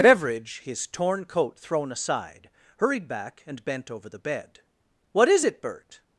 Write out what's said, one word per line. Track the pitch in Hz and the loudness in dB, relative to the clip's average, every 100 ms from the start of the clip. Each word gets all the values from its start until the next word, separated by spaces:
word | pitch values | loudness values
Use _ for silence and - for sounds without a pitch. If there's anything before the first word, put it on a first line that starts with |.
Beveridge, | 233 233 143 113 113 - | 8 6 2 -6 -10 -14
his | - 117 - | -10 -10 -10
torn | - 180 196 | -4 -2 -2
coat | 180 175 127 - | -4 -2 -2 -4
thrown | - 160 143 | -4 -4 -4
aside, | 120 - 131 90 - - _ _ _ | -6 -4 -4 -4 -18 -20 _ _ _
hurried | 247 269 151 | 0 0 -4
back | 117 104 - | -8 -8 -14
and | - 131 | -14 -10
bent | 143 131 127 | -6 -8 -8
over | 113 104 | -14 -14
the | 104 | -12
bed. | 151 131 - _ _ _ _ _ _ | -6 -8 -8 _ _ _ _ _ _
"What | 190 254 | 4 6
is | 392 | 6
it, | 277 - | 4 -2
Bert?" | 120 92 _ - _ | -10 -10 _ -20 _